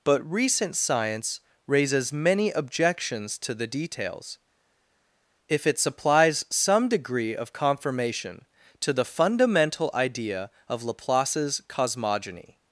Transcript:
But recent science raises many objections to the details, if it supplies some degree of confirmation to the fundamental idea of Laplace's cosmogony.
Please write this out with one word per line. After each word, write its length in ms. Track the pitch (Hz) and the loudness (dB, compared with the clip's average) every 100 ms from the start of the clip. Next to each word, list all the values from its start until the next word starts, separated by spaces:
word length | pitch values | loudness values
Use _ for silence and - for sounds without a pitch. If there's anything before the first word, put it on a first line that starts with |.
But 260 | - 143 156 | 4 2 0
recent 460 | 196 254 - 185 | -2 0 0 -2
science 640 | 165 - 127 110 110 - - _ _ - | -2 0 0 0 -2 -6 -8 _ _ 0
raises 460 | 139 139 139 127 | 2 4 0 0
many 380 | 147 160 196 214 | 0 2 2 0
objections 880 | 156 131 - 165 175 - 117 104 - | -2 -4 0 0 0 -6 -6 -8 -8
to 140 | - | -8
the 140 | 113 117 | -6 -4
details, 720 | 131 165 - 95 - - - _ _ _ _ _ _ _ _ _ _ _ | -4 -6 -6 -6 -8 -14 -18 _ _ _ _ _ _ _ _ _ _ _
if 160 | 151 156 | 2 2
it 120 | 139 | 2
supplies 680 | 147 - 151 151 165 147 - | -2 0 4 6 6 4 -4
some 360 | - - 208 247 | -2 2 2 2
degree 480 | 220 127 123 113 | 0 0 -2 -2
of 160 | 110 120 | -4 -8
confirmation 920 | - 143 139 151 127 120 110 92 87 _ _ _ _ | -2 0 0 -2 -2 -2 -4 -8 -14 _ _ _ _
to 120 | - | 0
the 120 | 131 | 0
fundamental 880 | 120 - 175 240 254 185 156 - 160 | 0 2 2 4 4 4 2 0 -2
idea 580 | - 131 123 110 95 98 _ - | 0 -2 -2 -4 -6 -8 _ -8
of 140 | 117 | -6
Laplace's 760 | 117 110 - 131 135 156 147 - - | -6 -6 0 2 2 -2 -2 -4 -6
cosmogony. 920 | - 127 117 107 104 98 87 - _ _ | -2 -2 -2 -2 -2 -4 -14 -18 _ _